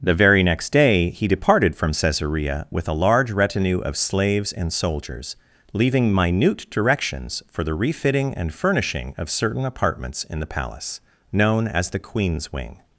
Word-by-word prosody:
The 90 -2 +3
very 100 +1 +7
next 85 -3 +1
day 110 -13 +5
he 110 - -3
departed 95 -2 +3
from 80 - -1
Caesarea 75 -2 -1
with - - -5
a - - -2
large 115 +10 +3
retinue 100 -2 +1
of - - -6
slaves 100 +1 0
and 85 -6 -5
soldiers, 80 -5 -4 0.4
leaving 120 0 +2
minute 90 0 +2
directions 65 -3 -1
for 85 - -5
the 80 - -3
refitting 140 - 0
and 85 -6 -6
furnishing 65 -3 -1
of - - -7
certain 130 - -1
apartments 65 - -3
in 80 - -9
the 80 - -5
palace, 75 -5 -7 0.3
known 110 +3 +3
as 90 -4 -2
the 100 - -5
queen's 95 -9 -4
wing. - - -9
95 Hz, 160 wpm, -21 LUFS, 80-110 Hz, 0.4 s, very